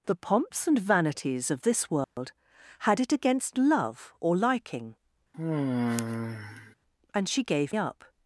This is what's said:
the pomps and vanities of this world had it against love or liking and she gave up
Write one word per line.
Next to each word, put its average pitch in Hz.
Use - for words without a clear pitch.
the 190
pomps -
and 302
vanities 156
of 139
this -
world 135
had 208
it 254
against 262
love 254
or 170
liking 180
and 196
she -
gave 147
up -